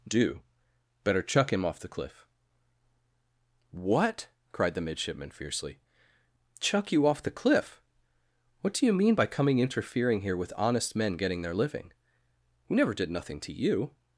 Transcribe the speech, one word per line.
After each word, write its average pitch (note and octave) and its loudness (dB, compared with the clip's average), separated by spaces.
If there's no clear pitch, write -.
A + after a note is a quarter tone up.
"Do! G#2 2
Better F#2+ 2
chuck C3+ 2
him G2 0
off E2 -2
the - -12
cliff." - -10
"What!" G#2+ 0
cried F2 0
the F2+ -4
midshipman D#2 -6
fiercely. C#2+ -10
"Chuck - -2
you D3+ 4
off D3 2
the - -4
cliff. - 0
What G3 -2
do C4+ 2
you A3 6
mean G3+ 4
by A2+ 2
coming C#3 2
interfering A#2+ 0
here F#2+ -2
with F2+ -6
honest A2+ 0
men G#2+ -2
getting F2+ -2
their E2+ -6
living? - -2
We G3 0
never B3 2
did F2 -2
nothing D#2 -8
to - -10
you." C3 -2